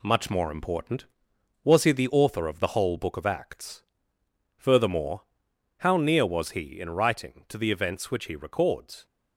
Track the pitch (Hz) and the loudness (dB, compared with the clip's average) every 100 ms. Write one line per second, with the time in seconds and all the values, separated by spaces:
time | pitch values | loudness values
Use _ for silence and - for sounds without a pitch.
0 | 104 113 - 92 80 78 82 85 - 123 | 2 0 0 -2 -2 -4 -4 -6 -4 -8
1 | - _ _ _ _ _ 131 160 160 131 | -10 _ _ _ _ _ 4 6 6 2
2 | 131 143 143 - 80 78 98 113 95 87 | 2 4 4 2 -4 -2 -2 2 0 0
3 | 92 - 101 92 - - - - _ _ | -4 -2 -4 -4 -10 -16 -16 -16 _ _
4 | _ _ _ _ _ _ - 127 110 85 | _ _ _ _ _ _ 4 4 4 0
5 | 73 95 _ _ _ _ _ _ 180 185 | -4 -8 _ _ _ _ _ _ 0 2
6 | 147 160 107 85 80 95 71 - 85 85 | 2 2 2 0 -4 -6 -8 -10 -6 0
7 | 117 113 71 - _ 110 110 98 92 92 | 0 0 -10 -18 _ -4 -2 0 -2 -4
8 | - 123 - 76 76 - 175 82 - - | -8 -8 -8 -12 -8 -2 0 0 -8 -20
9 | _ _ _ | _ _ _